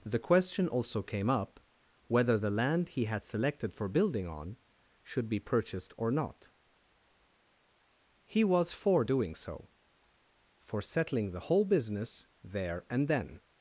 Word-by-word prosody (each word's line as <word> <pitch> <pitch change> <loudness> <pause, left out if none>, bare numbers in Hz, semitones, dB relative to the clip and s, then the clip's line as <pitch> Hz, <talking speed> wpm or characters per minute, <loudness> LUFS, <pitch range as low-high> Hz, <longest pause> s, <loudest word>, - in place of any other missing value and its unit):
The 110 +2 -1
question 185 - +4
also 120 -6 -1
came 100 +3 -2
up 120 -7 0 0.5
whether 120 -1 +4
the 105 0 -1
land 145 +12 +1
he 120 -4 -1
had 110 -1 -3
selected 140 +6 -2
for 105 - -5
building 135 - +2
on 85 +5 -9 0.5
should 115 -3 -4
be 105 -2 0
purchased 100 -6 -2
or 115 0 -1
not. 155 +5 -3 1.8
He 220 0 +3
was 180 -3 +3
for 195 -4 +4
doing 120 -11 +1
so, - - -8 0.9
for 105 - -5
settling 120 - 0
the 90 - -8
whole 195 +6 +4
business 115 - 0 0.2
there 90 -2 -5
and 135 +4 +1
then. 140 - -1
115 Hz, 140 wpm, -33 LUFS, 105-160 Hz, 1.8 s, question